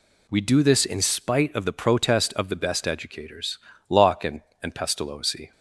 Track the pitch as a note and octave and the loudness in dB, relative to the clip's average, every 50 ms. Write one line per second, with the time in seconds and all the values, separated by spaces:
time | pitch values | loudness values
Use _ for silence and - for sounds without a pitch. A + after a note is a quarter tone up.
0 | _ _ _ _ _ _ G#2 G#2 G2+ G#2+ B2+ D3 D3 C#3+ C3+ - - - F2+ F#2+ | _ _ _ _ _ _ -2 -2 0 2 2 4 6 4 4 4 2 -2 -4 -4
1 | F#2 - - - _ - A#2+ C#3 D3+ D3 - A#2+ G2 F#2 - - - A#2 A#2 A#2+ | -2 -2 -4 -4 _ -2 0 0 0 0 -4 -4 -4 -4 -6 0 2 2 2 2
2 | - - A#2 A2 - - - - G2 F#2 F#2+ E2+ F2 F2 F2 - - F2 D#2+ D#2 | 2 2 2 2 0 -2 -2 -6 -4 -4 -4 -4 -4 -4 -4 -4 -4 -4 -6 -6
3 | - D#2+ - D#2 D2 D2+ - - - - - - _ - - _ _ _ F2+ G2+ | -8 -16 -14 -16 -16 -16 -14 -12 -12 -12 -12 -12 _ -20 -20 _ _ _ 6 8
4 | G2+ F#2 F2 - - D#2+ D2 D2+ _ _ _ _ - E2+ - - - - - - | 8 8 6 2 -6 -6 -6 -8 _ _ _ _ -12 -10 -8 -6 -6 -6 -4 -6
5 | D#2 C#2+ C#2+ D2 C#2 - - E2 D#2 - _ _ | -6 -10 -10 -6 -6 -6 -6 -8 -14 -20 _ _